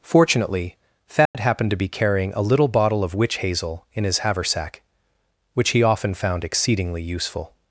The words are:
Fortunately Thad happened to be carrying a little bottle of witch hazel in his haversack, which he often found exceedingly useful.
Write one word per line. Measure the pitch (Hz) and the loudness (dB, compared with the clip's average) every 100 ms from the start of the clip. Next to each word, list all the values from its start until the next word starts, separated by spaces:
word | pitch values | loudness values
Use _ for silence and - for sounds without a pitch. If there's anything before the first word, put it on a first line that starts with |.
Fortunately | - 165 165 123 98 92 90 _ _ _ _ | 6 6 6 2 0 -2 -4 _ _ _ _
Thad | - 151 - | 2 2 2
happened | 113 113 107 | -2 0 -2
to | 98 | 0
be | 95 | -2
carrying | - 107 98 95 | 0 0 2 -2
a | 104 | -2
little | 104 135 147 | 0 2 2
bottle | 110 107 107 | 2 2 2
of | 92 | -2
witch | 95 117 - | 0 -2 -2
hazel | 95 87 85 82 _ | -4 -4 -6 -8 _
in | - | -4
his | 101 90 | -2 -2
haversack, | 107 92 87 - 78 - _ _ _ _ _ _ _ | -2 -2 -2 -4 -6 -14 _ _ _ _ _ _ _
which | - 120 | -2 0
he | 120 | 2
often | 113 110 104 | 2 2 -2
found | 92 98 90 | -2 -2 -2
exceedingly | 85 - - 101 87 85 | -4 -2 0 0 -2 -6
useful. | 82 87 - 85 80 _ _ | -6 -6 -6 -8 -10 _ _